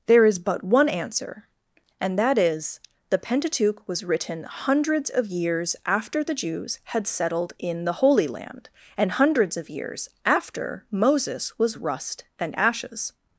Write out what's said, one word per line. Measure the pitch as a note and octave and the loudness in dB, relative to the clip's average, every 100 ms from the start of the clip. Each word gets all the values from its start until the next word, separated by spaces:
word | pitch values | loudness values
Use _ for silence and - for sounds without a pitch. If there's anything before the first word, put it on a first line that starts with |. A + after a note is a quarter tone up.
| - | 8
There | A#3 | 8
is | A3 F#3 | 8 4
but | G3 F3+ | -2 -4
one | F3+ B3+ D4 | 2 4 4
answer, | F3 D#3 - - - _ _ _ _ _ _ | 0 -4 -4 -6 -14 _ _ _ _ _ _
and | F#3 F#3 | -2 0
that | A#3+ B3+ | 2 4
is, | E3+ D#3 - - - _ _ | 2 0 -6 -8 -14 _ _
the | F#3 | -2
Pentateuch | - C4 D#4+ - G#3 G#3 - | 0 -2 0 0 0 0 -6
was | E3+ | -6
written | F3 D#3+ - E3 | -2 -2 -2 -8
hundreds | - - - C#4 D4+ D#4 C#4+ | -10 -6 0 2 2 0 0
of | - G#3+ | 0 -2
years | F3+ E3+ E3 E3+ - | -2 0 0 -2 -4
after | - G3+ A3 D4+ | 0 -2 0 -4
the | D4 | -2
Jews | C#4 E3 E3+ - - | -4 -4 -6 -8 -10
had | - A3+ | -4 -2
settled | G3+ - E3 E3+ F3 - | -2 -2 -2 -2 -4 -6
in | F3+ E3+ | -6 -4
the | E3+ | -4
Holy | E3+ C4+ C4 D3+ | 2 4 4 2
Land, | A2 - - - _ - - | -6 -12 -16 -20 _ -14 -2
and | F#3+ | -2
hundreds | F3+ C#4+ C#4 F#3 F3 | 2 2 4 0 -2
of | D#3 | -6
years | D3+ - - - _ | -10 -8 -8 -10 _
after | - D4 - - - F#3+ _ | 0 0 -2 -8 -8 -8 _
Moses | G3 A3+ D4 G3+ C3 - - | 0 2 4 0 -2 -6 0
was | A3+ A3 | -2 0
rust | D#3 C3+ - - - _ | -6 -4 -8 -10 -16 _
and | E3+ - | -6 0
ashes. | A3 A#3 - A3 - _ _ | 0 0 -10 -8 -8 _ _